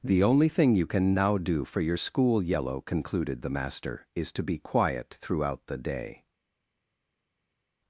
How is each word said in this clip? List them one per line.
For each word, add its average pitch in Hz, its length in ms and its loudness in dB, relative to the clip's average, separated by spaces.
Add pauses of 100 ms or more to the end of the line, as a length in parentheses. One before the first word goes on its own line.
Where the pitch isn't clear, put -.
"The 95 200 4
only 139 260 4
thing 143 240 4
you 87 140 2
can 95 260 2
now 98 240 2
do 82 260 0
for - 160 -4
your 85 180 0
school 117 460 0
yellow," 69 380 -2
concluded 76 640 -4
the 67 80 -4
master, 67 560 -6 (100)
"is 82 160 -4
to 95 100 -6
be 85 140 -2
quiet 76 640 -4
throughout 71 460 -4
the 69 100 -8
day. 64 480 -8 (1700)